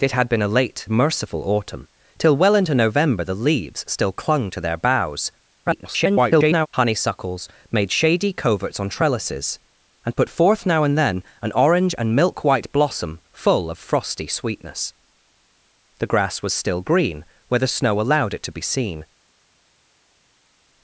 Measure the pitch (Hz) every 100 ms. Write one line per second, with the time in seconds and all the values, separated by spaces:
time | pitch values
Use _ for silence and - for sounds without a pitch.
0 | 139 127 123 110 104 113 131 - - 110
1 | 147 - - 82 71 104 - 73 71 _
2 | _ _ 160 139 190 208 180 135 113 123
3 | 160 98 87 95 127 151 73 - - -
4 | 101 - - 151 101 92 82 82 123 127
5 | 85 73 - _ _ _ - - - -
6 | 196 202 - 160 156 165 156 - 120 107
7 | - 98 92 90 - - _ 110 101 -
8 | 160 170 202 185 127 101 92 - 98 -
9 | 156 120 - 69 69 - _ _ _ _
10 | - - 127 - 175 214 185 160 147 147
11 | 135 92 - _ 107 117 143 175 185 -
12 | 113 120 175 - 147 131 - 139 147 -
13 | 82 80 _ - 107 104 82 82 - 143
14 | - - 78 - 117 107 - - - _
15 | _ _ _ _ _ _ _ _ _ _
16 | 120 110 98 - 98 - - 90 92 180
17 | 123 76 - _ _ 120 127 - 123 104
18 | 113 151 110 92 - 80 - - 113 78
19 | 76 _ _ _ _ _ _ _ _ _
20 | _ _ _ _ _ _ _ _